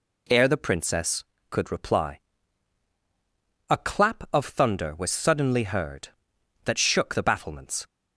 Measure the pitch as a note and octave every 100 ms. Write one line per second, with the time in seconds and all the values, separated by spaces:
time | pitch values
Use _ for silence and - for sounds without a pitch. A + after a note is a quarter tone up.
0 | _ _ _ A#2+ C3 D3 - F2+ - E2+
1 | - - - _ _ - F2 - - G2+
2 | D2+ C#2+ _ _ _ _ _ _ _ _
3 | _ _ _ _ _ _ _ C#3+ - -
4 | G#3 - - D3+ - - B2+ G2 D#2 D#2
5 | F2+ - - D3+ C3+ B2 G2+ G2+ D2+ C#2
6 | - _ _ _ _ _ - A2+ - -
7 | - - G#2+ A2 - D2 C2 - - _
8 | _